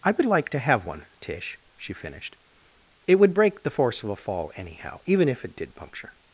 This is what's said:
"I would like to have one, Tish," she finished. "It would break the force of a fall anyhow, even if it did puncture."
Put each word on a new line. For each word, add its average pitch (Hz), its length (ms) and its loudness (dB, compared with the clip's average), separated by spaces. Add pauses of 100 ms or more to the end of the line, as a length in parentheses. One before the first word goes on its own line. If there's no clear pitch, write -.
"I 196 80 4
would 285 140 2
like 196 240 2
to 147 100 -2
have 117 280 2
one, 76 220 -10 (120)
Tish," - 400 -10 (160)
she - 160 -14
finished. - 460 -12 (680)
"It 180 100 8
would 190 180 6
break 208 300 2
the - 120 -2
force 123 260 0
of 110 60 -6
a 101 80 -4
fall 85 400 -6
anyhow, - 480 -14
even 185 240 4
if 127 160 -2
it - 140 -14
did - 180 -10
puncture." - 380 -16 (200)